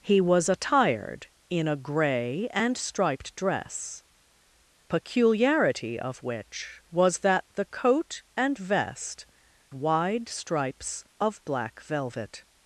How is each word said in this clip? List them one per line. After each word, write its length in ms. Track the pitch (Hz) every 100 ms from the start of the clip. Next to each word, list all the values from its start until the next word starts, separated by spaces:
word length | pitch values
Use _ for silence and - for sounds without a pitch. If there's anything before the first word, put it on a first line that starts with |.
He 180 | - 202
was 300 | 180 180 170
attired 760 | 185 - 285 208 113 92 60 - _ _
in 160 | 175 160
a 80 |
grey 760 | 147 131 147 151 127 120 147 233
and 240 | 196 233
striped 600 | 254 - - 180 135 -
dress, 680 | - 190 143 - - - - _ _ _ _ _ _ _ _
peculiarity 1160 | _ 165 - 254 233 214 247 311 175 - 113 117
of 240 | 127 127
which 600 | 123 117 - - - - _
was 280 | 165 185 175
that 260 | 196 185 _
the 100 | -
coat 580 | 196 - 254 277 - - _ -
and 200 | 269 247
vest 680 | 185 196 107 - - - - _ _ _ _
wide 540 | 135 151 160 175 233 233
stripes 800 | - - 156 135 - - - - _
of 220 | 214 208
black 360 | - 131 113 -
velvet. 600 | - 151 127 117 107 - _ _